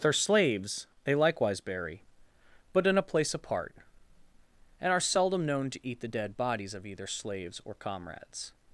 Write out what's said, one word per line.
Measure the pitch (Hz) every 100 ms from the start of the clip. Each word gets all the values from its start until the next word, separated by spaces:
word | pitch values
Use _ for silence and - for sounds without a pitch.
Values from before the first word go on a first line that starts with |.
Their | 156
slaves | 139 - 214 165 104 101 - - _
they | -
likewise | 143 156 156 110 95
bury, | - 92 85 87 - - - _ _ - _
but | 185 185
in | 190
a |
place | 185 160 151
apart, | 160 - 95 78 - - - - - - _ _ _ - _
and | 180
are | 180
seldom | - 196 185 185
known | 151 139 135
to | - 127
eat | 120
the | 117
dead | 113 104 101
bodies | 123 117 98
of | 98 101
either | 95 98
slaves | - 110 98 87 - -
or |
comrades. | 104 107 98 85 - - - - _ _